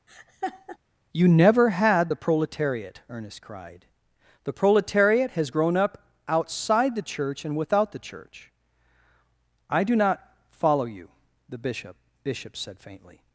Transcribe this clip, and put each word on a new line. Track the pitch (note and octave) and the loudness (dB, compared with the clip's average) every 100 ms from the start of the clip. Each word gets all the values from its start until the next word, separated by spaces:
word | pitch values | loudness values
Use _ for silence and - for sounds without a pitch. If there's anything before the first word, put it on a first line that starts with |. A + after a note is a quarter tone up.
| _ - - _ F#4+ - - - _ _ _ | _ -20 -20 _ -10 -10 -20 -20 _ _ _
"You | D#3+ F3+ | 2 6
never | E3 F3+ A#3+ A#3+ | 8 8 6 2
had | F3 A3 F#3 E3+ | 2 2 2 0
the | D3+ | -2
proletariat," | - D#3 D#3 - D3 A#2+ F#2+ - - | 0 0 -2 -4 -4 -4 -10 -18 -16
Ernest | A#2+ G#2 - | -14 -12 -16
cried. | - G2+ F2 F2 _ _ _ _ _ _ | -18 -16 -16 -20 _ _ _ _ _ _
"The | - | -12
proletariat | - G3 G#3 G3+ G#3 G3+ A3+ C4 | 0 4 4 2 2 4 2 0
has | F3 C#3+ | -2 -2
grown | D#3 E3 F3+ | 0 0 2
up | G3+ - _ _ - | 0 -4 _ _ -4
outside | D#3+ D#3+ - - A3 C4+ | -2 -2 -8 0 0 2
the | A3 | -4
Church | E3+ - C#3 C#3+ | -8 -6 -6 -6
and | D#3 | -6
without | D3+ D#3 G3+ D3+ | -6 0 0 0
the | - | -6
Church." | - F2 - - - _ _ _ _ _ _ _ _ _ _ _ _ | -14 -18 -20 -20 -20 _ _ _ _ _ _ _ _ _ _ _ _
"I | D3 | -2
do | G3 | 0
not | A#3 G3+ - _ _ _ | 2 0 -2 _ _ _
follow | _ D#3+ D3 | _ 0 0
you," | A#2+ G2+ E2 _ _ _ _ | -2 -10 -20 _ _ _ _
the | B2 | -10
Bishop | B2+ A#2 F#2 - _ _ C#3 | -8 -8 -12 -20 _ _ -8
bishop | B2 - - | -8 -12 -14
said | - F#2 | -14 -16
faintly. | G#2 F#2+ F#2 E2+ _ | -20 -20 -20 -20 _